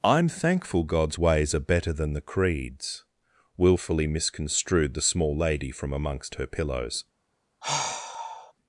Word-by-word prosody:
I'm 165 +3 +6
thankful 165 - +1
God's 80 +1 0
ways 80 -3 +3
are 80 - +2
better 85 +3 +1
than 75 -1 -3
the 75 - -5
creeds," 75 -7 -2 0.5
willfully 90 -4 +4
misconstrued 75 -1 +1
the - - -6
small 75 -4 +3
lady 75 -5 -1
from 70 +2 -7
amongst 70 -1 -5
her - - -5
pillows. 65 -7 -4
80 Hz, 125 wpm, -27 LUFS, 75-85 Hz, 0.5 s, I'm